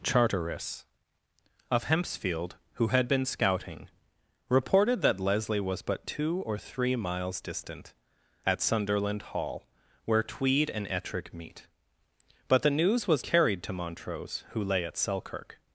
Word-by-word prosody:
Charteris 105 -10 +1 0.8
of 120 - +2
Hempsfield, 90 - -1 0.2
who 115 -1 +1
had 125 +3 +3
been 135 0 +2
scouting, 95 -7 -1 0.6
reported 195 - +4
that - - +4
Leslie 105 +2 +1
was 95 -2 -3
but - - -4
two 160 +5 -2
or 105 -1 -2
three 125 +4 -1
miles 90 -4 -3
distant, - - -8 0.5
at - - +2
Sunderland 105 -1 +1
Hall, - - -5 0.4
where 110 0 +3
Tweed 135 +6 +1
and 105 -2 -4
Ettrick - - -4
meet; 85 -1 -13 0.8
but 130 - +5
the 150 - +5
news 200 +10 +2
was 155 -7 +3
carried 110 - +3
to 100 - -6
Montrose, 85 -2 -6
who 110 - -3
lay 95 -2 +1
at 85 - -7
Selkirk. 95 -3 -3
110 Hz, 135 wpm, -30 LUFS, 95-135 Hz, 0.8 s, but